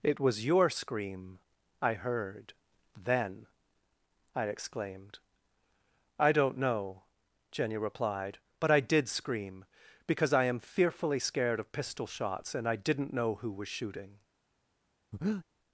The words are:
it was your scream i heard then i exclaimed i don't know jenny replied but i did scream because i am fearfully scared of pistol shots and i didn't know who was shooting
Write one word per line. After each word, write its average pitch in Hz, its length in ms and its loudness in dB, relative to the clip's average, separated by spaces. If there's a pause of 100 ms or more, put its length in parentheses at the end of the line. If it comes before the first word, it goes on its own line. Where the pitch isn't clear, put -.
it 147 160 2
was 113 260 2
your 170 260 6
scream 95 680 -6 (420)
i 117 140 2
heard 107 600 -6 (440)
then 107 480 0 (880)
i 123 100 0
exclaimed 101 760 -8 (960)
i 147 140 6
don't 139 260 4
know 104 460 -2 (480)
jenny 110 260 -2
replied 104 640 -2 (200)
but 156 120 2
i 147 80 6
did 139 280 4
scream 98 560 -6 (440)
because 151 260 2
i 131 120 6
am 123 140 2
fearfully 160 600 2
scared 120 400 0
of 107 120 -8
pistol - 360 -6
shots - 480 -6
and 117 120 -2
i 113 100 0
didn't 139 360 0
know 117 220 0
who 113 160 -6
was 101 160 -8
shooting 101 500 -8 (1600)